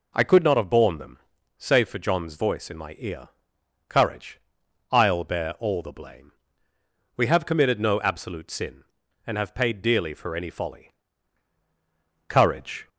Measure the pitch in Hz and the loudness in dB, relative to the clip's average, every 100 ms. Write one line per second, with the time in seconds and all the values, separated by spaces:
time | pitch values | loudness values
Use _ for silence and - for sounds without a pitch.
0 | _ - 123 185 156 127 95 117 110 80 | _ -2 6 6 6 2 4 4 4 0
1 | 67 64 _ _ _ _ - 135 110 98 | -10 -18 _ _ _ _ 0 2 2 -4
2 | 95 92 82 78 107 80 - 80 78 - | -2 -2 -4 -4 -2 -2 -8 -12 -14 -10
3 | 113 78 64 _ _ _ _ _ _ 139 | -10 -10 -12 _ _ _ _ _ _ 2
4 | 101 67 - - _ _ _ _ _ 123 | 2 0 -20 -20 _ _ _ _ _ 2
5 | 107 87 80 87 80 - 110 92 80 67 | 4 2 -2 -4 -4 -6 -4 -4 -8 -16
6 | 69 64 71 _ _ _ _ _ _ _ | -18 -20 -20 _ _ _ _ _ _ _
7 | _ - 120 165 - 165 131 107 110 104 | _ -4 0 0 0 0 2 2 0 2
8 | 104 92 - 82 80 - 87 - _ _ | 0 -4 -10 -12 -10 -8 -8 -10 _ _
9 | _ _ - 107 104 - 123 104 110 113 | _ _ -8 -6 -6 -2 -4 -2 0 0
10 | 82 76 90 82 87 - 85 - - _ | 0 -8 -8 -6 -8 -8 -8 -10 -20 _
11 | _ _ _ _ _ _ _ _ _ _ | _ _ _ _ _ _ _ _ _ _
12 | _ _ _ 135 98 67 - - - | _ _ _ 4 4 2 -12 -16 -16